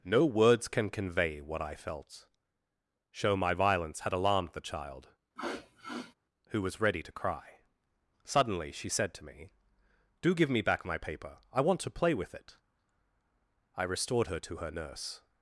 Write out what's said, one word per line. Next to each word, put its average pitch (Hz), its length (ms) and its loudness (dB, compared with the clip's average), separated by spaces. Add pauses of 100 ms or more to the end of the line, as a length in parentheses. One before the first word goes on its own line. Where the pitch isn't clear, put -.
No 113 220 6
words 113 420 6
can 107 220 0
convey 85 520 -2
what 78 200 -6
I 76 140 -6
felt; - 520 -12 (840)
show 101 260 2
my 90 160 2
violence 87 460 2
had - 140 -4
alarmed 95 400 2
the - 60 -10
child, 71 500 -10 (1400)
who 110 120 -2
was 92 180 -6
ready 98 240 0
to - 80 -14
cry. - 480 -8 (640)
Suddenly 95 480 0
she - 180 -10
said 98 240 -2
to - 100 -18
me," 73 300 -18 (680)
Do 180 120 4
give 165 160 4
me 117 120 4
back 92 260 0
my 85 120 -2
paper; - 420 -10 (120)
I 123 80 0
want 170 220 2
to - 100 -6
play 170 220 0
with 92 200 -4
it!" - 220 -18 (1200)
I 92 80 -2
restored 92 440 0
her 87 120 -4
to 82 180 -10
her 80 140 -6
nurse. 78 540 -10 (180)